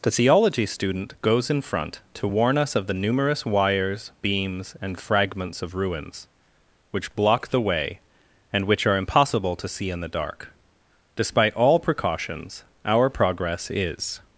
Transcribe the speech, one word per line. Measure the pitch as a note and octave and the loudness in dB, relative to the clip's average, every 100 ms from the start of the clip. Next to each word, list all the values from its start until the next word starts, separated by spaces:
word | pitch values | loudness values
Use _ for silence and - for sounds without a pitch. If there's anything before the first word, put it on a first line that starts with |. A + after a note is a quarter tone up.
The | A#2 | 0
theology | A2 A#2+ F3 A3 C#3 | 2 6 6 4 0
student | G#2 - G2 F#2 F#2+ - | -4 -2 -4 -2 -6 -2
goes | G#2+ A#2+ A#2+ | 2 2 2
in | D3 | -4
front | - F2 D#2 - _ | -2 -4 -4 -10 _
to | - | -6
warn | G#2 G2+ A#2 C#3+ | -2 2 2 2
us | D3 - | 0 -2
of | G2 | -2
the | |
numerous | F#2+ G2+ B2+ C#3 D3 | -2 0 0 0 -2
wires, | - G2+ G2 G2 F#2+ G2+ - _ | 0 2 4 2 -2 -4 -12 _
beams | G2+ G2 F#2+ F#2 F#2+ - | -2 -2 -2 -6 -10 -10
and | F#2+ F#2 | -8 -8
fragments | - G#2 G2+ G2 F2+ E2+ | 2 2 2 -2 -8 -6
of | F2 | -6
ruins | F#2 F#2+ D#2+ C#2+ - - _ _ _ _ _ _ | -4 -2 -4 -8 -16 -20 _ _ _ _ _ _
which | G2 - - | -6 -6 2
block | G#2 A#2+ - | 4 4 2
the | B2+ | 0
way | G#2 E2+ C#2+ - _ _ _ _ _ | 2 0 -2 -8 _ _ _ _ _
and | G2+ | -2
which | G2 G#2 A2 | 2 2 4
are | G2 | 2
impossible | F#2+ D3 C#3 A2+ F#2 F2 | 4 2 4 0 -2 -4
to | F#2+ | -8
see | - F#2+ | -6 -6
in | F2 | -6
the | E2 | -6
dark. | E2 D2+ - - _ _ _ _ _ _ - | -6 -6 -10 -20 _ _ _ _ _ _ -4
Despite | A2 - A2 | 0 2 2
all | - B2 E3 | 4 4 4
precautions, | - D#3 F#2 E2 - D#2 - - - _ | 2 -2 -2 -4 -6 -10 -12 -16 -20 _
our | G#2+ A2+ C3 | 0 2 2
progress | - F#2 F2+ F2 - - | 2 2 2 -2 -4 -4
is | - F2+ - - - _ | -2 -2 -4 -10 -10 _